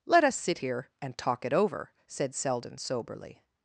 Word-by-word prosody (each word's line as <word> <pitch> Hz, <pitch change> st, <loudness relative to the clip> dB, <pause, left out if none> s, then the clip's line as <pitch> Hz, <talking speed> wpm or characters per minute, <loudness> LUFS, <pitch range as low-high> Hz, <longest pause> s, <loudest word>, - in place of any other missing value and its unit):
"Let 345 Hz, -1 st, +9 dB
us 270 Hz, -5 st, +6 dB
sit 175 Hz, -3 st, -1 dB
here 130 Hz, -1 st, -4 dB
and 135 Hz, -3 st, -8 dB
talk 125 Hz, -1 st, -1 dB
it -, -, -2 dB
over," 205 Hz, +1 st, +2 dB, 0.2 s
said 140 Hz, -2 st, -3 dB
Selden 125 Hz, -4 st, -2 dB
soberly. -, -, -6 dB
135 Hz, 180 wpm, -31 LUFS, 125-195 Hz, 0.2 s, Let